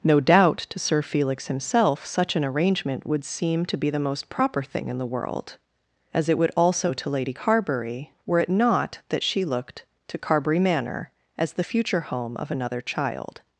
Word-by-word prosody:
No 155 -2 +6
doubt 170 +3 +7
to - - -8
Sir 155 -3 +2
Felix 140 -3 -2
himself 145 - +1
such 180 0 -1
an 160 - +1
arrangement 150 +1 0
would 150 -2 -1
seem 165 +3 -1
to - - -2
be 150 - 0
the 150 0 -2
most 140 0 -3
proper 260 - 0
thing 135 - -6
in 125 - -5
the 130 - -3
world, 125 0 -6 0.6
as 165 -1 0
it 160 - +3
would 165 0 +3
also 175 0 +3
to 130 - -5
Lady 130 -2 -2
Carbury 135 - -1
were 170 -1 +2
it 170 - +2
not 230 +6 +2
that - - -1
she 195 - +1
looked 125 -7 -5 0.2
to - - -8
Carbury 155 +1 +1
Manor 165 -10 0 0.3
as 165 0 -1
the 180 - -1
future 205 -3 0
home 120 -4 -6
of - - -7
another 125 -3 -3
child. - - -5
150 Hz, 190 wpm, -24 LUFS, 135-175 Hz, 0.6 s, doubt